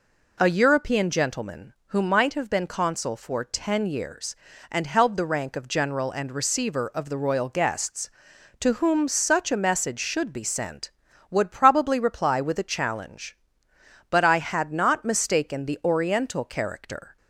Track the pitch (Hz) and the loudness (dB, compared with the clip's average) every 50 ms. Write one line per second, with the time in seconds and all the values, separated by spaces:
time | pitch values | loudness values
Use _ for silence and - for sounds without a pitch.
0 | _ _ _ _ _ _ _ - 185 180 170 185 233 269 294 285 - - - 214 | _ _ _ _ _ _ _ 2 2 2 4 6 6 6 6 4 2 0 0 0
1 | 190 180 - 160 147 131 - 127 110 98 85 80 98 104 _ _ _ _ - 202 | 0 0 2 0 0 0 -2 -6 -8 -8 -10 -12 -16 -20 _ _ _ _ -2 -2
2 | 196 180 190 208 247 285 - 302 254 214 214 185 180 - - - 180 165 165 - | 0 2 4 4 2 2 0 -4 -4 -2 -2 -2 -2 -4 -2 -2 -2 -2 -2 -4
3 | - 135 113 - - - 135 117 123 _ - - - 208 208 214 214 190 151 123 | -6 -6 -6 -8 -8 -6 -6 -6 -4 _ -8 -8 -4 -2 0 0 0 -2 -2 -4
4 | 85 69 - - - - - _ _ - - - - - - 170 170 143 147 226 | -4 -6 -8 -10 -12 -12 -12 _ _ -20 -20 -20 -16 -6 -6 -4 -4 0 4 4
5 | 233 240 208 185 175 156 160 147 135 131 - 143 127 127 - 156 143 143 139 135 | 4 4 4 -2 -2 0 -2 -2 -2 -4 -8 -10 -8 -2 0 0 0 0 0 -2
6 | 131 131 - 139 139 127 127 143 135 - - 254 254 226 151 139 120 113 - 160 | -2 -2 -4 -6 -6 -6 -4 -4 -2 -2 -2 0 -2 -2 -2 -2 -4 -2 -4 -6
7 | 143 143 143 139 143 139 135 131 123 131 _ 175 170 123 78 - - - _ - | -6 -4 -4 -2 0 0 0 0 0 -2 _ 0 0 0 0 -2 -6 -8 _ -10
8 | - - _ _ _ - - - - - _ _ - 254 233 - 330 330 320 311 | -12 -12 _ _ _ -20 -20 -20 -20 -20 _ _ 0 0 2 4 2 2 4 2
9 | 302 269 - - - - 311 359 349 - 254 208 190 185 185 - - 147 120 120 | 0 0 0 -2 2 2 2 2 2 -2 -2 0 2 0 0 0 -2 -4 -6 -6
10 | - - - 311 339 214 135 123 107 - - - 113 87 76 69 - - _ _ | -6 -4 -2 -4 -4 -4 -6 -8 -6 -6 -4 -4 -6 -8 -8 -14 -16 -16 _ _
11 | _ _ _ _ _ _ 180 196 208 185 - - 262 262 262 302 277 277 269 254 | _ _ _ _ _ _ 0 0 0 0 0 6 6 8 8 6 2 2 0 0
12 | 226 240 - - 170 147 131 131 139 151 165 202 185 - - - 143 117 113 107 | 0 -2 -2 0 0 2 2 2 0 -2 -2 -4 -4 -6 -4 -2 -2 -2 -2 -4
13 | 92 - - - - - - _ _ _ _ _ _ _ _ _ _ - - - | -8 -12 -14 -16 -16 -16 -18 _ _ _ _ _ _ _ _ _ _ -20 -20 -20
14 | _ _ - 175 170 170 165 165 - - - 165 156 151 151 165 185 240 302 302 | _ _ 2 4 6 6 4 4 2 -2 -2 -2 -2 -2 -2 0 2 2 2 0
15 | - 226 220 - - - 185 156 147 _ 147 139 139 139 147 - - 170 165 160 | -2 -2 -2 -2 0 2 2 0 0 _ -6 -6 -4 -4 -6 -2 0 0 2 2
16 | 165 175 196 226 262 - - 160 120 _ - - 110 98 - - - - - - | 0 0 0 -2 -2 -2 -4 -6 -6 _ -4 -4 -4 -4 -6 -12 -12 -12 -12 -12
17 | - - - _ _ | -12 -18 -20 _ _